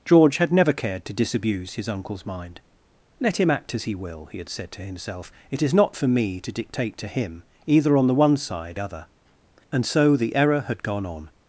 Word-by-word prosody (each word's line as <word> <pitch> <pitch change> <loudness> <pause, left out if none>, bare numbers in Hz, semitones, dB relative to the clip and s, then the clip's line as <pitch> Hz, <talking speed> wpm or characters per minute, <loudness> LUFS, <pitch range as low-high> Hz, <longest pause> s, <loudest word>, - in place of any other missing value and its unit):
George 160 -4 +7
had 175 -1 +2
never 180 -4 +5
cared 95 -6 -6
to - - -9
disabuse 105 -4 -2
his 110 -2 -7
uncle's 100 -2 -7
mind. 90 -2 -11 0.6
Let - - 0
him - - +4
act - - -3
as - - -4
he 110 - -4
will, 85 -5 -11
he - - -12
had - - -12
said - - -8
to - - -12
himself, 90 -1 -10 0.2
it 135 - -5
is 150 +1 +1
not 205 +2 +5
for 140 - -1
me 115 -7 +1
to - - -8
dictate 115 0 -6
to 105 - -8
him, 100 -6 -6 0.2
either 150 -1 +5
on 135 -2 +5
the 130 - +3
one 150 +1 +6
side 85 - -8
other. 90 -6 -9 0.7
And 125 -3 0
so 150 +1 +4
the 115 -3 -1
error 145 0 +3
had 120 - -5
gone 100 -2 -4
on. 80 -2 -11
110 Hz, 220 wpm, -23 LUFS, 95-145 Hz, 0.7 s, George